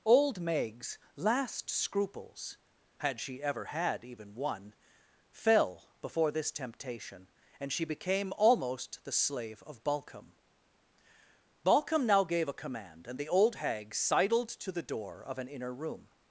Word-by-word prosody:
Old 255 -1 +7
Meg's 145 -9 -2 0.2
last 240 +4 0
scruples, 200 0 -2 0.4
had 140 -5 -1
she 130 +2 -6
ever 145 -1 -2
had 165 -4 -1
even 110 -4 -13
one, 105 -6 -5 0.5
fell 220 - +3
before 160 -2 +1
this 155 0 -1
temptation 115 -7 -8 0.3
and 140 0 -5
she 165 - +1
became 190 +5 -1
almost 210 - +3
the - - -9
slave 110 -3 +1
of 130 -7 -15
Balcom. 145 -1 -4 1.3
Balcom 300 -3 +4
now 200 -2 +7
gave 170 -3 0
a - - -3
command 100 -11 -9
and 125 +2 -8
the 145 +1 -4
old 210 +6 +6
hag 105 0 -3
sidled 230 +4 +4
to 195 - -6
the 175 -1 -3
door 110 -9 -7
of 130 0 -7
an 130 -1 -5
inner 125 -2 -7
room. 155 +5 -8
145 Hz, 145 wpm, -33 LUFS, 125-195 Hz, 1.3 s, Old